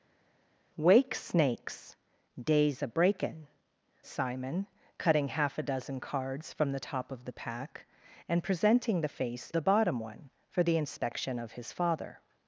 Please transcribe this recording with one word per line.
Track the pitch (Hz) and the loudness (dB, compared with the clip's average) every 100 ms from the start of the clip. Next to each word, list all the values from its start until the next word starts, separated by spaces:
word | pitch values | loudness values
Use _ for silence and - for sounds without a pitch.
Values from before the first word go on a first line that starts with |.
| _ _ _ _ _ _ _ - | _ _ _ _ _ _ _ 0
"Wake | 156 214 269 | 6 6 6
snakes! | - - 170 139 117 - - - - _ _ _ - | -8 2 4 4 0 -8 -14 -18 -20 _ _ _ -8
day's | 123 151 147 131 | 2 4 4 2
a | 127 | -4
breakin'! | 151 185 202 120 160 151 _ _ _ _ _ | 2 2 2 -4 -6 -18 _ _ _ _ _
Simon, | - - 127 127 127 170 196 _ _ - | -12 -4 -4 -4 -4 -4 -6 _ _ -2
cutting | 175 151 139 | 2 2 2
half | 156 147 - | 0 -2 -2
a | |
dozen | 139 131 - 131 | -4 -4 -4 -8
cards | - 139 131 135 - | -4 -4 -4 -6 -8
from | - 143 | -2 0
the | 139 | 0
top | - 131 - | -4 -6 -6
of | 127 | -10
the | 127 | -10
pack, | - - 117 143 - - _ - - - | -8 -8 -6 -8 -12 -20 _ -20 -20 -2
and | 170 | -2
presenting | - 180 208 240 - 185 | 0 2 4 4 2 0
the | 151 | -2
face | - 123 123 - | -2 -4 -4 -4
the | 165 | 0
bottom | 147 208 202 127 | 2 2 2 -2
one | 110 107 147 _ _ | -6 -12 -20 _ _
for | - | 0
the | 170 160 | 2 2
inspection | 151 - 123 - - 123 | -2 -4 -6 -4 -6 -4
of | 117 | -6
his | - 117 | -10 -12
father. | - 175 160 104 - _ _ | -2 0 0 -4 -12 _ _